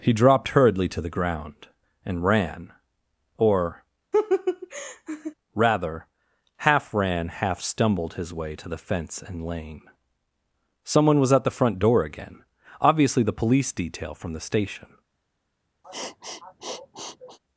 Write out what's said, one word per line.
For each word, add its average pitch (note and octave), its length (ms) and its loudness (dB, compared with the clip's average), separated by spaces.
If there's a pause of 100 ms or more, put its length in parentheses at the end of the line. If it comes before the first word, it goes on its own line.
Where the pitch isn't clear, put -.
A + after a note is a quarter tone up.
He B2 120 2
dropped B2 360 4
hurriedly F#2+ 400 4
to - 120 -6
the E2 100 -6
ground, D#2 560 -4 (360)
and F2 200 -4
ran, F2 500 0 (640)
or, F#2+ 480 0 (1700)
rather, F2+ 540 0 (500)
half D3 360 0
ran, F2+ 340 0
half F#2+ 320 -4
stumbled G2 540 -2
his F2 180 -8
way D#2+ 240 -8
to - 140 -16
the E2 80 -8
fence - 440 -8
and E2+ 240 -10
lane. D#2 360 -10 (1040)
Someone D3+ 340 4
was C3 140 4
at C3 100 4
the - 60 0
front A2 280 0
door G#2 260 4
again, - 400 -12 (360)
obviously D3 420 4
the G#2 120 0
police B2+ 400 0
detail D#2+ 400 -6
from E2+ 180 -10
the D#2+ 80 -8
station. - 560 -4 (2500)